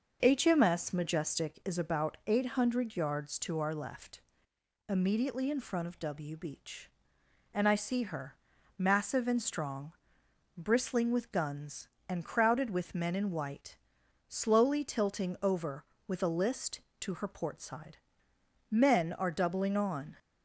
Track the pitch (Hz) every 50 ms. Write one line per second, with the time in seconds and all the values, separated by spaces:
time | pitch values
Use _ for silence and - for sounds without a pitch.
0 | _ _ _ _ - 254 277 - - 330 330 311 233 175 170 175 - - - 180
1 | 170 - - 156 156 - - - 165 151 - - _ 196 170 175 165 - 170 147
2 | 156 156 - - _ - 214 247 247 247 - 262 247 240 233 247 247 220 - 180
3 | 160 147 147 147 147 143 - - - - 165 160 151 151 160 151 139 123 - -
4 | - - - - _ _ _ _ _ _ _ _ _ _ _ _ _ - 202 185
5 | 185 190 208 220 254 285 - 254 262 277 302 277 - - - 180 170 175 175 _
6 | - 151 147 151 151 147 160 160 - 165 170 _ _ - - - - - _ _
7 | _ _ _ _ _ _ _ _ _ _ - 202 202 208 208 208 - - 254 247
8 | 240 196 175 135 131 139 - _ _ _ _ _ _ _ _ - 180 185 196 202
9 | 196 - - 262 233 247 247 240 - - - - 151 139 135 135 143 156 - _
10 | _ _ _ _ _ _ _ _ _ _ _ 180 160 214 226 247 - - - 233
11 | 233 233 240 240 233 _ - 190 156 143 143 143 147 147 - - - _ _ _
12 | _ - 185 175 165 - - 233 220 226 240 240 269 226 185 180 175 - - 175
13 | 170 175 175 196 208 202 170 160 143 139 143 - _ - - _ _ _ _ _
14 | _ _ _ _ _ _ - - - 226 214 220 233 269 294 294 285 - - 240
15 | 208 202 196 - 190 180 180 - - 196 190 170 165 151 135 147 - _ _ _
16 | _ - 185 - 196 170 165 170 185 226 269 - - - - - _ _ _ _
17 | - - 180 - 208 196 - - 170 151 - - - - - 135 156 160 - _
18 | _ _ _ _ _ _ _ _ _ _ _ _ _ _ 214 220 262 285 247 180
19 | 160 165 - - 185 180 156 - 185 175 170 190 190 196 202 202 208 196 170 147
20 | 160 156 160 - _ _ _ _